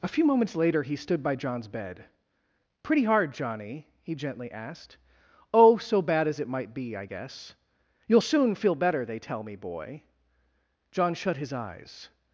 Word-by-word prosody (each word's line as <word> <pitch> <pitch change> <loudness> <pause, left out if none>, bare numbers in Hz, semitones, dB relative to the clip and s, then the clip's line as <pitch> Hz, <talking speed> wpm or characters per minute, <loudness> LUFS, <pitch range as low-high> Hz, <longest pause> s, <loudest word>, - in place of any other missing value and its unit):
A - - -1
few 315 - +1
moments 250 - +2
later 165 -2 +2
he 145 +2 -5
stood 150 +3 -3
by 140 0 -1
John's 125 -4 -6
bed. 100 -5 -11 0.8
"Pretty 300 -2 +3
hard, 215 - +3
Johnny?" 120 +3 -8
he 165 - -7
gently 130 -5 -8
asked. 110 +1 -14 0.6
"Oh, 225 +1 +10
so 215 -2 0
bad 160 -3 +1
as 150 -1 -3
it 145 - -4
might 125 -3 -6
be, 120 -4 -8
I 95 0 -9
guess" 100 - -13 0.5
"You'll 230 0 +7
soon 255 -4 +2
feel 190 -3 +1
better, 180 -5 0
they 115 -1 -8
tell 110 - -8
me, 105 -2 -12
boy." 85 -8 -11 0.9
John 175 -2 0
shut 185 -2 -3
his 140 -1 -8
eyes. 110 -9 -11
150 Hz, 175 wpm, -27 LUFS, 120-190 Hz, 0.9 s, Oh